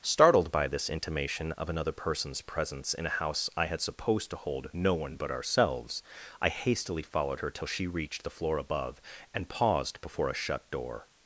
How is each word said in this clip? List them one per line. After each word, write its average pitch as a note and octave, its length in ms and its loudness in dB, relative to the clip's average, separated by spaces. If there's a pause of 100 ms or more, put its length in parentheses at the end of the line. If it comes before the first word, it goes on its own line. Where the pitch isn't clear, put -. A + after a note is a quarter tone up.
Startled - 480 8
by D2 160 4
this C#2 220 -2
intimation D#2+ 680 -2
of D#2+ 100 -2
another D#2 220 0
person's D2 500 -2
presence - 540 -4
in E2 100 -4
a D#2+ 120 -2
house D2+ 380 -2
I E2+ 120 2
had D#2+ 140 -2
supposed - 500 0
to - 40 -4
hold C2+ 380 -4
no F2+ 220 4
one C#2+ 200 -4
but C#2 140 -4
ourselves, C2 720 0 (400)
I - 80 6
hastily F#2 540 0
followed C#2 380 -2
her E2 100 -4
till - 160 -6
she - 180 -2
reached F2 380 -4
the - 80 -6
floor D#2+ 260 0
above C2+ 420 -4 (320)
and F#2 160 -4
paused F2 540 2
before C#2+ 280 -2
a C2+ 60 -2
shut - 360 -4
door. B1 360 -6 (180)